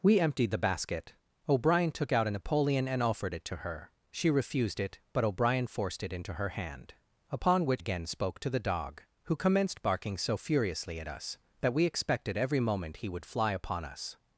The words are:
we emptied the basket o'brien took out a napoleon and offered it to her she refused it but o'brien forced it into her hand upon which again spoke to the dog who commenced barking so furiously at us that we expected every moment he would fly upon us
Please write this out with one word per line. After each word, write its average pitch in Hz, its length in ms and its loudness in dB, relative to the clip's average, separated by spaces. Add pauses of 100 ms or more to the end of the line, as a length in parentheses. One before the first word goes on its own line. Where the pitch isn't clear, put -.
we 202 160 8
emptied 139 300 4
the 101 80 0
basket 90 560 -2 (340)
o'brien 156 440 4
took - 200 -2
out 113 160 4
a 107 40 0
napoleon 139 560 2
and 131 160 0
offered 107 320 0
it - 100 -10
to 90 120 -6
her 82 340 -8 (180)
she - 220 0
refused 131 480 2
it 98 180 -4 (160)
but 123 100 2
o'brien 120 440 2
forced - 340 -4
it 90 100 -6
into 87 220 -6
her 95 160 -2
hand 71 460 -8 (340)
upon 180 380 2
which 131 160 0
again 87 280 -4
spoke - 360 -4
to 131 100 -4
the 117 160 -2
dog 80 360 -4 (220)
who 160 120 0
commenced 190 460 2
barking 98 340 0
so 104 220 -2
furiously 92 600 -2
at 78 100 -8
us - 280 -10 (240)
that 123 140 0
we 160 100 4
expected 113 540 -2
every 135 220 2
moment 98 440 -2
he 101 60 -4
would 87 160 -6
fly 110 260 0
upon 87 320 -4
us - 320 -12 (200)